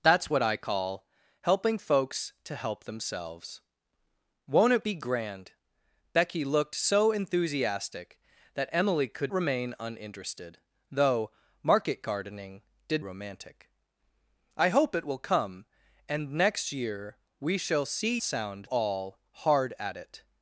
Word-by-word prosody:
That's 170 +2 +7
what 140 -4 +3
I 110 -2 +2
call 95 0 -3 0.3
helping 200 +5 +3
folks 135 -10 +1
to - - -8
help - - -5
themselves. 85 -6 -7 0.9
Won't 245 +4 +7
it 240 - +3
be 210 -1 -1
grand?" 115 - -4 0.6
Becky 170 -2 +3
looked 150 +1 +1
so 210 +2 +5
enthusiastic 155 - -2 0.3
that 135 -1 -2
Emily 170 -6 +3
could 140 +5 -4
remain 130 -10 0
uninterested, 105 -6 -9 0.3
though 130 -6 +2 0.3
market - - +3
gardening 100 0 -7 0.3
did 155 -1 0
romantic. 100 -3 -12 0.9
"I - - +6
hope 275 - +4
it 170 - 0
will 135 -2 -4
come, 95 -5 0 0.4
and 150 -1 -3
next 185 +7 +3
year 105 -6 -5 0.2
we 165 +7 0
shall 150 -6 +1
see 225 +10 0
sound 100 - -3
all 100 -5 -2 0.3
hard 140 -5 +4
at - - -5
it. - - -15
135 Hz, 125 wpm, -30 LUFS, 100-170 Hz, 0.9 s, That's